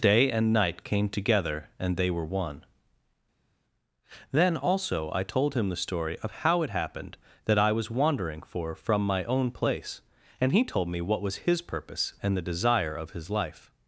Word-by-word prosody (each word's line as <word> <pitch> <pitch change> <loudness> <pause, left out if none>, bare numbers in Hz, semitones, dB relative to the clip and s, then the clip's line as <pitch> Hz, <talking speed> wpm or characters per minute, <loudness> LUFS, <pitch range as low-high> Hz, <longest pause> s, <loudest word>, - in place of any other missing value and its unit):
Day 115 +5 +7
and 110 -1 +2
Night 100 -6 +2
came 105 0 0
together 95 -8 0
and 90 -1 -1
they 90 +1 +1
were 85 -2 -2
one. 80 -4 -4 1.7
Then, 165 +4 +4
also, 180 - 0
I 95 - 0
told 135 +7 0
him 110 -6 +1
the 90 0 -2
story 80 -3 -3
of 110 +7 -4
how 170 0 +5
it 150 - -2
happened - - -5 0.3
that 105 -1 +4
I 105 +1 +5
was 115 0 -2
wandering 120 - 0
for 80 -2 -6
from 105 -2 +1
my 95 -2 0
own 125 0 +1
place, - - -2 0.4
and 130 +3 +3
he 215 +6 +7
told 90 - -2
me 85 0 -3
what 105 +4 -1
was 100 - -3
his 175 -1 +4
purpose 175 - -4
and 100 -1 +1
the 90 - -2
desire 90 -1 +1
of 80 0 -7
his 85 +1 -9
life. 105 0 -4
100 Hz, 185 wpm, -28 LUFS, 85-120 Hz, 1.7 s, Day